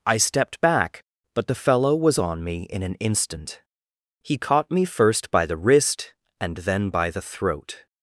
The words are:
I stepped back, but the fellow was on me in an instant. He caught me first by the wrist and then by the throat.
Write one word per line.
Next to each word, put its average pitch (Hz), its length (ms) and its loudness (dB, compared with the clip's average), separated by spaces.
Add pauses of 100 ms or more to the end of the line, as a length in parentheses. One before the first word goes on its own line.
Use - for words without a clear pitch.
I 113 120 2
stepped - 440 0
back, 151 420 0 (320)
but 117 120 0
the 127 140 -4
fellow 135 340 4
was 160 220 4
on 85 260 -2
me 85 200 -4
in - 180 -6
an 90 140 -4
instant. 104 640 -4 (600)
He 147 140 -4
caught - 340 0
me 185 140 2
first 113 460 0
by 85 140 2
the 80 120 -4
wrist 127 560 2 (260)
and 85 200 -6
then 98 300 -2
by 87 220 -2
the 90 120 -6
throat. - 600 -6 (180)